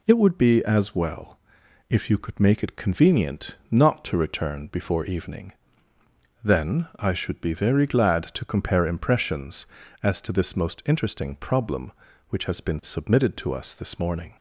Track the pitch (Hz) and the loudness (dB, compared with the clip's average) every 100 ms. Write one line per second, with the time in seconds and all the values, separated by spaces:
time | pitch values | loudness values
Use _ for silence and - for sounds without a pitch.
0 | - 233 202 180 120 117 113 107 98 90 | 4 6 4 6 4 4 4 2 2 -2
1 | 82 - - - _ _ _ _ _ 113 | -2 -4 -14 -20 _ _ _ _ _ -2
2 | - 104 - - 101 104 - - 92 92 | 0 -2 -2 2 2 4 -2 -4 -4 4
3 | 170 151 76 71 - - _ 117 151 - | 6 6 0 -4 -12 -14 _ 4 4 2
4 | - 87 78 - 78 73 73 87 - 82 | -4 -2 -2 -2 -4 -6 -8 -8 -2 -2
5 | 78 87 - - 95 _ _ _ _ _ | -2 -6 -8 -14 -16 _ _ _ _ _
6 | _ _ _ _ 107 90 78 143 165 - | _ _ _ _ 2 2 2 -4 -4 -4
7 | 101 87 - - 85 80 104 139 143 123 | -2 -2 -6 -4 -4 -2 0 2 2 2
8 | 101 85 - - - 104 - 92 82 85 | 2 0 -4 -10 -4 -2 2 0 2 -2
9 | - 123 - 76 69 - - - - _ | -2 -2 -2 -6 -6 -10 -10 -18 -20 _
10 | 104 92 - 92 90 - 85 - - 156 | -2 -2 -2 -2 0 -2 -4 -4 -2 0
11 | - - 69 69 - 131 117 67 64 _ | -2 -4 -8 -8 -2 -2 0 -6 -8 _
12 | _ _ _ - - 85 - 78 - - | _ _ _ -6 -4 -4 -4 -4 -4 -6
13 | 76 123 123 - - 65 - - - - | 0 2 2 -4 -6 -6 -8 -8 -8 -4
14 | 87 85 85 _ | -4 -4 -8 _